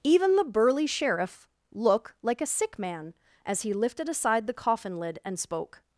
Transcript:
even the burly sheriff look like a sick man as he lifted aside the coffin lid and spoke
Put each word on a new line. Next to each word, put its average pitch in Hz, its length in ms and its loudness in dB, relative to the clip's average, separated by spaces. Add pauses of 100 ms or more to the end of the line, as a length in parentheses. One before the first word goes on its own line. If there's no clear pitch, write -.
even 370 320 6
the 392 80 4
burly 254 440 2
sheriff 185 600 -2 (240)
look 214 520 2
like 240 180 -2
a 311 60 -2
sick - 320 -4
man 170 340 -8 (320)
as 196 180 -4
he 208 100 -4
lifted 247 360 -2
aside 226 380 0
the 233 60 -4
coffin 208 460 -2
lid 165 260 -6
and 190 140 -6
spoke - 440 -8 (160)